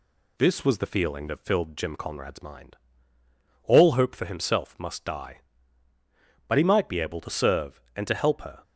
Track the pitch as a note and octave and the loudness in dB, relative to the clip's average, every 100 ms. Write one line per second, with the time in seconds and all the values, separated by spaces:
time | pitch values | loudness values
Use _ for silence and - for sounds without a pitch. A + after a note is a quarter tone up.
0 | _ _ _ _ D3+ - C#3 G#2+ G2 G2+ | _ _ _ _ 0 2 0 0 -2 -2
1 | E2 C#2+ D2+ D2 - F#2+ D#2+ D2+ E2+ D2 | -2 -4 -8 -10 -2 -2 -2 -6 -8 -6
2 | - D2 C#2 C#2+ D2+ C#2 B1+ - _ _ | -10 -10 -12 -14 -16 -16 -20 -20 _ _
3 | _ _ _ _ _ _ - B2 E3+ B2+ | _ _ _ _ _ _ 6 8 8 4
4 | B2+ - F2+ F2+ - G#2 C#2+ - F2 - | 0 -2 -10 -8 -2 -2 -2 -10 -10 -8
5 | - D2 C2+ C2+ _ _ _ _ _ _ | -10 -10 -12 -18 _ _ _ _ _ _
6 | _ _ _ _ _ B2 F3 G#3+ - E2+ | _ _ _ _ _ 2 4 2 2 -4
7 | D#2+ E2+ - - A#2 F2+ C#2+ _ _ - | -4 -6 -8 0 0 0 -4 _ _ -10
8 | G#2 A2 D3+ - D#2 - _ | -4 0 0 -2 -10 -18 _